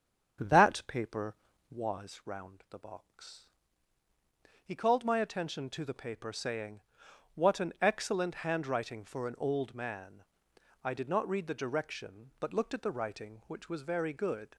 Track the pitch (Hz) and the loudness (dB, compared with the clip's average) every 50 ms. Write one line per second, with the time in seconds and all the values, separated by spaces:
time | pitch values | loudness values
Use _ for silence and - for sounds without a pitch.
0 | _ _ _ _ _ _ _ - 117 104 131 170 202 - - - - - - 127 | _ _ _ _ _ _ _ -10 0 8 10 12 12 10 8 -2 -8 -4 -2 -2
1 | 110 - - 110 104 107 104 _ _ _ _ _ _ _ 113 117 117 110 98 98 | -2 -2 -2 -2 -2 -4 -6 _ _ _ _ _ _ _ -8 -4 -2 -2 -2 -4
2 | 101 95 - - _ 107 98 98 92 95 98 95 - _ - 101 104 104 101 - | -8 -14 -16 -14 _ -8 -8 -8 -10 -14 -18 -20 -20 _ -16 -16 -14 -14 -16 -16
3 | _ _ _ - - - - - - _ _ _ _ _ _ _ _ _ _ _ | _ _ _ -20 -18 -18 -18 -20 -20 _ _ _ _ _ _ _ _ _ _ _
4 | _ _ _ _ _ _ _ _ _ - - _ _ - 180 - - 226 240 247 | _ _ _ _ _ _ _ _ _ -20 -20 _ _ -10 -8 2 6 6 6 6
5 | 240 233 233 226 214 202 - 196 170 151 - 156 139 127 - - 156 135 131 - | 6 2 2 2 2 0 0 -2 -2 -2 -4 -6 -6 -6 -4 -4 -4 -4 -6 -6
6 | - 120 110 - - 113 107 - - 127 117 113 107 107 107 107 _ _ _ _ | -6 -8 -8 -6 -8 -8 -8 -4 -4 -2 -2 -2 -4 -6 -10 -14 _ _ _ _
7 | - - - - _ _ _ 156 160 196 190 - 185 170 - _ 180 202 208 - | -20 -20 -20 -20 _ _ _ 4 4 4 4 4 -4 -4 0 _ 4 4 4 2
8 | - - 214 180 180 180 165 - - 165 165 165 139 131 131 117 117 - 127 110 | -2 0 2 2 2 0 -2 -4 -2 0 0 0 0 0 0 0 -2 -4 -10 -12
9 | 101 - - 135 123 120 123 - 151 139 139 139 131 113 - 120 123 120 107 98 | -12 -8 -6 -4 -4 -4 -4 -2 0 2 2 2 0 -2 -6 -6 -6 -6 -6 -6
10 | 95 95 101 101 98 _ _ _ _ _ _ - _ _ - _ - 131 131 127 | -10 -14 -18 -20 -20 _ _ _ _ _ _ -20 _ _ -20 _ -4 -4 -2 -2
11 | 127 127 175 214 220 196 190 196 175 156 151 - 139 123 131 156 151 - - - | -2 2 2 2 2 2 -2 -2 -2 -4 -4 -4 -2 0 0 0 -2 -2 -10 -12
12 | 113 104 95 104 113 131 _ _ - - - 208 226 - - 240 - 214 147 123 | -12 -12 -14 -18 -20 -20 _ _ -6 -2 0 -2 -2 -2 -4 -4 -4 -4 -2 -2
13 | 113 107 101 - 110 107 110 110 - - 160 - - - 170 156 135 151 175 175 | -4 -4 -4 -8 -12 -12 -14 -18 -12 -12 -12 -12 -8 -8 -8 -6 -4 -2 -2 -2
14 | 165 160 147 - 208 185 127 107 107 - - | -2 -2 -2 -2 -2 -2 -2 -4 -6 -14 -16